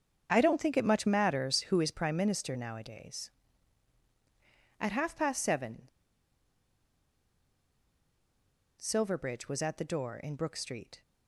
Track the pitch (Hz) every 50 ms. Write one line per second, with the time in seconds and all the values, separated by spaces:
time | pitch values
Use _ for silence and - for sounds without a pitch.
0 | _ _ _ _ _ - 180 220 269 339 339 302 - 311 269 - 220 208 214 -
1 | - 208 202 202 208 190 147 135 131 135 139 - - - 196 175 156 156 - -
2 | 170 156 160 170 196 214 196 - - - 131 123 120 117 113 110 110 117 110 -
3 | - - - - - - _ _ _ _ _ _ _ _ _ _ _ _ _ _
4 | _ _ _ _ _ _ _ _ _ _ _ _ _ _ _ _ - 214 202 254
5 | 311 330 - - 311 285 254 - - - 165 135 135 110 117 - - - _ _
6 | _ _ _ _ _ _ _ _ _ _ _ _ _ _ _ _ _ _ _ _
7 | _ _ _ _ _ _ _ _ _ _ _ _ _ _ _ _ _ _ _ _
8 | _ _ _ _ _ _ _ _ _ _ _ _ _ _ _ _ - - - 220
9 | 220 196 190 147 - 131 120 - - - 143 135 160 156 156 - 165 151 175 151
10 | 127 120 117 - - 151 147 135 160 156 - - - - 131 110 - _ - -
11 | _ _ _ _ _